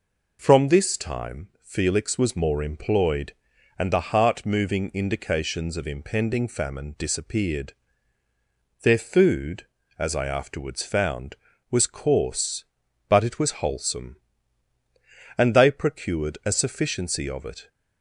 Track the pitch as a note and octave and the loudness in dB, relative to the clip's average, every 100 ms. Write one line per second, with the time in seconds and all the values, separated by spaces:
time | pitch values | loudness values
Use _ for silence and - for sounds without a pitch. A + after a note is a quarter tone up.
0 | _ _ _ _ - C#3 C#3 F3+ - - | _ _ _ _ 6 6 8 2 2 -6
1 | - B1+ A#1+ B1+ - _ - - F#2 G2+ | -6 -8 -8 -12 -16 _ -8 0 2 2
2 | - - B2 - D#2+ D2 D2 D#2 - G#2 | -2 -2 0 0 0 0 -4 -6 0 2
3 | F2 D2 C#2+ _ _ _ _ - F#2 F2 | 2 0 -6 _ _ _ _ -4 0 0
4 | - A2 A#2 - G#2 G#2 G2 G2 G2 G2 | 2 4 4 2 -2 0 0 -2 -2 -4
5 | G2 G#2+ - D#2+ E2 E2+ E2 D#2+ D2+ C#2+ | -4 -4 -2 -2 -2 -6 -6 -6 -8 -10
6 | - A2 A2 A#2+ A#2 - C#2+ C2+ D2 D2 | -6 -2 -2 -2 -4 -4 -6 -6 -12 -8
7 | D#2 - - A2 F#2+ D2 C2+ _ _ _ | -6 -6 -4 -2 -2 -4 -8 _ _ _
8 | _ _ _ _ _ _ _ _ - A#2 | _ _ _ _ _ _ _ _ 2 2
9 | - F3+ F#3 D#2 C#2+ F#2 - _ _ - | 2 4 6 4 -4 -10 -14 _ _ -6
10 | D#2 D2+ C2+ C#2 - - C2+ C2 - G2+ | -4 -2 -2 -4 -6 -10 -10 -10 -4 -2
11 | F#2 B1+ C2 - _ _ _ A#2+ - - | 0 -4 -10 -16 _ _ _ 0 0 -2
12 | - B2+ B1+ - - - _ _ _ _ | 2 2 2 -4 -6 -8 _ _ _ _
13 | _ G#2 A2+ - D3+ - D#2 C2+ - - | _ 4 4 -2 -4 -2 -4 -2 -6 -6
14 | B1+ - _ _ _ _ _ _ _ _ | -12 -18 _ _ _ _ _ _ _ _
15 | _ - - - B2 A#2 C3 - - - | _ -20 -10 2 4 8 6 4 -4 -4
16 | - E2 D2+ - G#2 - C3 - - - | -4 -2 -4 -4 -2 -2 -4 -4 -4 -4
17 | F2+ - C#2 C2 C2 - - _ _ _ | -6 -6 -6 -6 -10 -14 -20 _ _ _